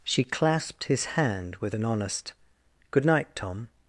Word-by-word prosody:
She 130 - +3
clasped 160 +5 0
his 135 -3 +2
hand 95 - -1
with 105 +2 -4
an 110 0 -2
honest," 105 -4 -2 0.6
Good 140 +1 +4
night, 160 -2 +5
Tom." 105 +3 -7
115 Hz, 155 wpm, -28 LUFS, 100-145 Hz, 0.6 s, night